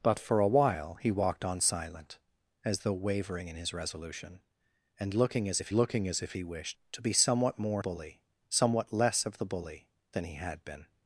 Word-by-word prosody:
But 110 Hz, -2 st, +4 dB
for 110 Hz, -3 st, +2 dB
a 100 Hz, -, +6 dB
while 100 Hz, -, +3 dB
he 115 Hz, -, 0 dB
walked 95 Hz, -2 st, 0 dB
on 90 Hz, -1 st, -4 dB
silent, 85 Hz, -3 st, +1 dB, 0.5 s
as 105 Hz, -4 st, 0 dB
though 100 Hz, +1 st, -1 dB
wavering 95 Hz, -2 st, -3 dB
in 80 Hz, -, -12 dB
his 85 Hz, +1 st, -4 dB
resolution, 85 Hz, +1 st, -8 dB, 0.6 s
and 100 Hz, -1 st, -4 dB
looking 120 Hz, -1 st, +2 dB
as 95 Hz, -3 st, +1 dB
if -, -, -7 dB
looking 115 Hz, -2 st, +2 dB
as 90 Hz, -3 st, -1 dB
if -, -, -8 dB
he 95 Hz, -, -6 dB
wished 85 Hz, -2 st, -8 dB
to -, -, -8 dB
be -, -, -1 dB
somewhat 125 Hz, -1 st, +5 dB
more 105 Hz, -1 st, -2 dB
bully, 90 Hz, -5 st, -7 dB, 0.3 s
somewhat 115 Hz, -2 st, +3 dB
less 110 Hz, -1 st, +3 dB
of 110 Hz, 0 st, -7 dB
the 115 Hz, -, -4 dB
bully, 85 Hz, -5 st, -9 dB, 0.2 s
than -, -, -4 dB
he -, -, -11 dB
had -, -, -8 dB
been. -, -, -13 dB
100 Hz, 200 wpm, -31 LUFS, 85-110 Hz, 0.6 s, a